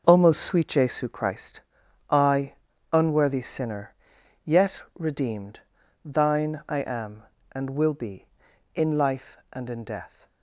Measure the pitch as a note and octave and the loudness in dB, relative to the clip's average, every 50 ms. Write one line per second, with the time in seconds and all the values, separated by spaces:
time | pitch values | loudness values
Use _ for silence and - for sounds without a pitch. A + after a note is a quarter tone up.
0 | _ - F3 F3+ F3+ E3+ D#3 - - - - F3 D#3+ - - D3 C3 B2 - - | _ 8 6 8 8 6 6 4 -2 0 0 0 0 2 2 2 2 2 0 -4
1 | C3 A#2 - - A2 G2 G2 - - - - - _ _ _ _ _ _ _ _ | -6 -8 -6 -4 -4 -4 -4 -4 -8 -10 -10 -12 _ _ _ _ _ _ _ _
2 | _ - D3+ C#3+ C#3+ C#3+ C#3 C#3 C#3 C3+ - _ _ _ _ _ _ _ - D#3+ | _ 0 2 4 4 4 2 0 -2 -6 -14 _ _ _ _ _ _ _ 2 2
3 | D#3+ D#3+ D3 D3+ D3 C#3 C3+ C3 - - - - B2+ A#2 G#2+ G2+ G2+ - _ _ | 2 4 2 2 2 2 0 -2 -2 -2 -2 -2 -4 -6 -6 -8 -10 -14 _ _
4 | _ _ _ _ _ _ _ _ _ E3 D3+ F3 G3 F#3+ - - - _ _ - | _ _ _ _ _ _ _ _ _ 2 2 2 2 2 -4 -12 -20 _ _ -6
5 | E3 D#3+ C#3+ - C#3 A#2+ A2 G#2 G2 G2+ G#2+ - _ _ _ _ _ _ _ _ | -6 -6 -4 -2 -4 -4 -4 -6 -10 -14 -18 -20 _ _ _ _ _ _ _ _
6 | _ D3+ C3+ D#3+ D3+ D3+ D3+ D3+ D3+ D3+ D#3 D3 - - D3+ C#3+ - - B2 A#2 | _ -4 0 0 2 2 2 0 -2 -4 -6 -8 -8 -6 -6 -6 -4 -4 -6 -6
7 | A2 G#2 G#2 G#2+ - _ _ _ _ _ - C3+ C3+ C3 C3+ C#3+ D#3 D#3 D3 D3 | -8 -10 -12 -18 -20 _ _ _ _ _ -8 -8 -8 -6 -2 0 0 0 0 -4
8 | B2 G#2 F#2+ F#2 _ _ _ _ _ _ _ _ _ _ _ - D#3+ D#3 D3+ D3 | -8 -10 -10 -14 _ _ _ _ _ _ _ _ _ _ _ -2 -2 0 2 2
9 | C#3+ C3+ C3+ C3 - - - _ _ _ - C3 B2+ A#2+ A#2+ A#2 A2+ - A2 F#2 | 0 0 0 -4 -10 -20 -20 _ _ _ -14 -12 -10 -10 -10 -10 -8 -10 -10 -10
10 | F2+ - - - - _ _ _ | -10 -16 -20 -20 -20 _ _ _